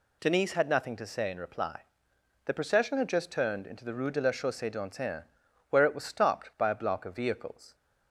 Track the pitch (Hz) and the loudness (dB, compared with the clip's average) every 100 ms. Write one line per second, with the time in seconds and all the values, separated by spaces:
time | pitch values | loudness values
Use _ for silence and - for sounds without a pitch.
0 | _ _ 156 180 190 175 147 143 127 110 | _ _ 2 2 2 0 2 2 0 -8
1 | 107 - 104 90 87 - 85 - - _ | -6 -2 -2 -4 -8 -4 -4 -4 -18 _
2 | _ _ _ _ - 147 147 208 240 269 | _ _ _ _ -4 -4 2 2 2 -2
3 | 240 175 170 - 120 101 95 - 120 117 | 0 0 0 -2 0 -2 -8 -10 -8 -4
4 | 135 147 131 120 135 - 117 110 98 - | -2 2 0 0 -4 -2 -6 -4 -8 -6
5 | 123 80 - _ _ _ _ 139 147 147 | -6 -6 -12 _ _ _ _ 6 6 2
6 | - - 196 - - - 107 107 110 95 | -12 2 2 2 -8 0 0 0 -2 -2
7 | 98 92 123 107 - - - _ _ _ | -4 -4 -2 -2 -6 -12 -20 _ _ _
8 | _ | _